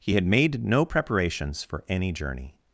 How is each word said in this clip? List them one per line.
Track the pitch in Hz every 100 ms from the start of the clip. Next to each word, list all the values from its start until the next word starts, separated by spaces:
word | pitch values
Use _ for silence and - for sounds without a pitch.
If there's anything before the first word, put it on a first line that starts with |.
He | -
had | 98 90
made | 113 156 131
no | 107 123 165
preparations | 156 - 104 87 - 73 71
for | - 76 -
any | 92 92
journey. | 80 71 65 67 _ _